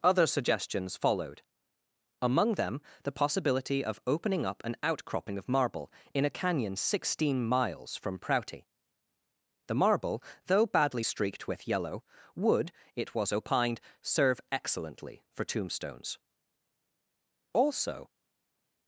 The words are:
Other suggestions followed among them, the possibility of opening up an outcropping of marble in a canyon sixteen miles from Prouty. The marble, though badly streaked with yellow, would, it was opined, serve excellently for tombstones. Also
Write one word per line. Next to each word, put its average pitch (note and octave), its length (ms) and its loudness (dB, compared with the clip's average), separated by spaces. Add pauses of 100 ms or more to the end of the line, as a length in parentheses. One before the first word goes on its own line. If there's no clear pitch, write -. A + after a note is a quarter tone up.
Other F3 220 6
suggestions G#2+ 720 0
followed F2 440 0 (800)
among E3+ 320 2
them, A2 280 -2 (240)
the C#3 80 -4
possibility C#3 680 0
of - 220 -4
opening E3 400 0
up G2 200 -4
an A#2 180 -2
outcropping A2 540 -4
of F#2+ 100 -8
marble A#2+ 420 0 (240)
in C#3 120 2
a C#3+ 40 0
canyon C3+ 460 0
sixteen - 720 0
miles A2+ 500 0
from F#2 240 -4
Prouty. - 460 -2 (1000)
The A2+ 80 0
marble, C3 480 2 (240)
though G3+ 180 6
badly C#3+ 380 2
streaked - 480 -2
with - 200 -4
yellow, F#2+ 360 -2 (320)
would, E3+ 360 2 (240)
it A#2 200 -6
was G#2+ 160 0
opined, A#2+ 500 0 (200)
serve C3 460 2
excellently D#2 840 -6
for G#2+ 140 -4
tombstones. D#2+ 720 -6 (1300)
Also G3+ 560 0 (800)